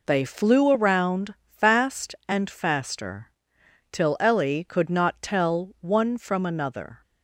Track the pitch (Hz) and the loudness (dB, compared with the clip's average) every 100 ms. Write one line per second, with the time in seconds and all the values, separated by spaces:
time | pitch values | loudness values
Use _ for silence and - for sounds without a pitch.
0 | - 139 131 - 208 254 285 269 208 185 | 0 0 0 -2 4 4 4 4 4 2
1 | 180 185 202 - _ _ 214 226 269 - | 0 -2 -6 -12 _ _ 4 4 0 -6
2 | - - - 196 196 - 175 143 127 - | -12 -14 -4 -4 -4 -4 -2 -2 -4 -10
3 | 98 101 117 _ _ _ _ _ _ - | -10 -10 -16 _ _ _ _ _ _ -2
4 | 160 147 220 226 139 147 175 180 170 175 | 0 2 2 2 0 -2 -2 -2 0 2
5 | 175 - - 196 170 170 185 - 175 214 | 0 -2 -4 0 0 -2 -6 -14 -2 0
6 | 233 240 - 190 180 165 139 120 80 - | 0 -4 -4 -4 -2 -4 -6 -6 -14 -16
7 | _ _ | _ _